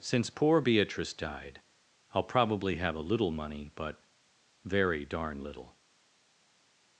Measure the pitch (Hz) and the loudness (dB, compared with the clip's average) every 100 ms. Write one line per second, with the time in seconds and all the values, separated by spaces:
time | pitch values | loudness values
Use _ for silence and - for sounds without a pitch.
0 | - 123 110 - 151 165 127 110 95 - | 0 0 0 2 4 6 6 4 4 -2
1 | 82 - 78 69 69 69 _ _ _ _ | -6 -6 -8 -8 -12 -18 _ _ _ _
2 | _ 98 - 127 113 104 95 82 87 80 | _ -4 0 2 2 2 0 0 -2 -2
3 | 78 113 95 78 76 73 73 - 78 - | -2 0 2 0 -6 -8 -12 -8 -8 -10
4 | _ _ _ _ _ _ 92 98 92 78 | _ _ _ _ _ _ -2 2 2 0
5 | 71 85 80 71 71 64 62 _ _ _ | -4 -4 -4 -6 -10 -12 -16 _ _ _
6 | _ _ _ _ _ _ _ _ _ | _ _ _ _ _ _ _ _ _